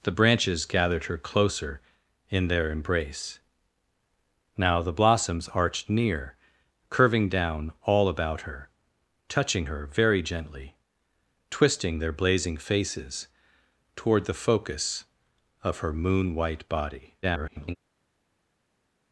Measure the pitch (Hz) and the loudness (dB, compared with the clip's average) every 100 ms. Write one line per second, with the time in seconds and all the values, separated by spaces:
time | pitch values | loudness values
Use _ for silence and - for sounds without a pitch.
0 | - 95 110 117 - 85 - 92 87 85 | -2 4 6 6 2 -2 0 0 2 0
1 | - 76 - 104 101 - 73 69 _ _ | -4 -8 -2 2 2 0 -8 -10 _ _
2 | _ _ _ 98 90 87 78 78 76 85 | _ _ _ -2 0 0 0 -4 -2 -2
3 | 73 69 - - _ _ _ _ _ _ | -2 -10 -12 -14 _ _ _ _ _ _
4 | _ _ _ _ _ - 90 87 85 82 | _ _ _ _ _ 0 2 2 0 4
5 | 110 113 - 85 - 92 87 - - 107 | 6 6 2 -4 -4 0 0 -2 -2 0
6 | 117 78 67 _ _ _ _ _ _ - | 0 -2 -6 _ _ _ _ _ _ 4
7 | 127 113 101 95 85 78 78 - - 101 | 4 4 2 0 0 -2 -8 -4 2 4
8 | 98 82 80 78 - 71 - _ _ _ | 4 0 -4 -4 -8 -14 -16 _ _ _
9 | _ _ _ - 135 95 71 73 73 - | _ _ _ -2 0 -2 -2 -6 -4 2
10 | 113 101 78 85 76 69 67 _ _ _ | 4 4 0 -6 -8 -14 -16 _ _ _
11 | _ _ _ _ _ - 143 - 95 80 | _ _ _ _ _ 2 4 4 -2 -2
12 | 82 76 92 92 87 78 - 101 95 - | -4 0 2 2 0 -6 -2 -2 -2 -6
13 | 67 - - _ _ _ _ _ _ - | -10 -12 -14 _ _ _ _ _ _ -4
14 | 117 107 92 - - 110 - 69 - - | 2 2 2 -2 2 2 0 -6 -6 -6
15 | - _ _ _ _ _ 92 - 85 80 | -12 _ _ _ _ _ -6 -4 -4 -2
16 | 90 95 92 80 82 78 - 80 73 69 | 0 0 0 -2 -4 -4 -6 -4 -4 -10
17 | - _ 92 82 76 - 71 87 _ _ | -18 _ -2 -2 -4 -10 -10 -12 _ _
18 | _ _ _ _ _ _ _ _ _ _ | _ _ _ _ _ _ _ _ _ _
19 | _ | _